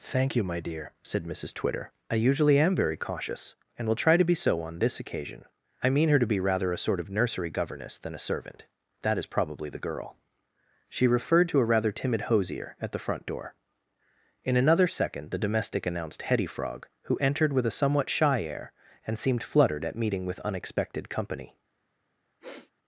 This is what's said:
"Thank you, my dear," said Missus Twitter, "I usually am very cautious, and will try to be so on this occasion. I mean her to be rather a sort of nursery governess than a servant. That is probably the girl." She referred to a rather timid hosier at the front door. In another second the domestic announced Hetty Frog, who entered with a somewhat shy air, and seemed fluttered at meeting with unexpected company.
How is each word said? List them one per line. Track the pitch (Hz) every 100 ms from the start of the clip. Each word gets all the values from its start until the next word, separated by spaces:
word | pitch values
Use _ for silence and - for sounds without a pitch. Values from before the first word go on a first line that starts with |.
"Thank | - 131 135
you, | 120
my | 95 87
dear," | 85 80 76 _
said | - 104 82
Missus | 85 -
Twitter, | - 67 60 - _ _
"I |
usually | 113 117 139 147 139
am | 165
very | 165 82 80
cautious, | - 87 - - - - _ -
and | 113
will |
try | 113 - 170
to |
be | 170
so | 170 127 82
on | 82 82
this | 120 -
occasion. | - 80 73 57 - _ _ _
I | 131
mean | 135 160
her | 143
to |
be | 113 101
rather | 95 92 92
a | 87
sort | - 92
of | 85
nursery | 98 117 - 85
governess | 92 82 73 64 -
than | -
a | 78 -
servant. | 80 - - - _ _ _
That | 110 104
is | 80
probably | - 82 76 76
the | 73
girl." | 85 73 52 - _ _ _ _ _ _ _
She | -
referred | 123 120 - 165 175
to | 143
a | 113
rather | 113 110
timid | - 127 113
hosier | - 110 90 67 50 -
at | 110
the | -
front | - 85 -
door. | 71 - _ _ _ _ _ _ _ _ _ 131
In | 127
another | 139 170 185
second | - 85 73 73
the | 92
domestic | 104 110 - 101 90
announced | 87 80 -
Hetty | - 120 90
Frog, | - 64 62 - _
who | - 131
entered | 139 143 156
with | 135 117
a |
somewhat | - 139 143 -
shy | - 151 127
air, | 80 62 - _ _ - -
and | 110
seemed | 131 120
fluttered | - 147 127 76
at | 82 -
meeting | 113 92 92
with | 90
unexpected | 104 95 - - 92 80 -
company. | - 101 69 65 _ _ _ _ _ _ _ _ _ - - - _